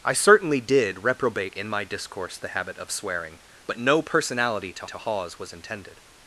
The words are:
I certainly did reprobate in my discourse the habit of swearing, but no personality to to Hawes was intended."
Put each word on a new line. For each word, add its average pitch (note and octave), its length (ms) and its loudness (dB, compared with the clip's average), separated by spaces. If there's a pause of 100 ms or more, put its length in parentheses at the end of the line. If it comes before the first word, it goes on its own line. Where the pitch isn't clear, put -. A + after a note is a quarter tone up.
I B2+ 100 2
certainly E3+ 480 6
did G#2 420 2
reprobate A2 500 0
in G2+ 160 -6
my G#2 140 -2
discourse F#2+ 540 -8
the - 120 -10
habit F#2 280 -6
of F2 140 -10
swearing, E2+ 480 -6 (280)
but A2 100 -6
no C3+ 240 4
personality A#2+ 720 -2
to - 120 -10
to F#2 120 -12
Hawes F#2+ 420 -4
was F#2 140 -10
intended." F2 480 -12 (260)